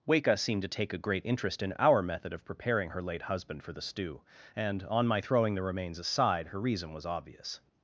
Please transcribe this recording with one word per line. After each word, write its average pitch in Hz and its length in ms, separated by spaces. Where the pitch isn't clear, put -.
Weka 143 300
seemed 101 260
to 95 40
take - 260
a 95 40
great 92 280
interest 110 360
in 98 160
our 131 240
method 87 320
of 85 100
preparing 101 460
her 90 120
late 87 220
husband 90 400
for 85 120
the 73 80
stew, 80 400
and, 101 300
on 117 220
my 107 140
throwing 110 360
the 95 80
remains 90 360
aside, 87 500
her 98 120
reason 92 320
was 78 120
obvious. 82 560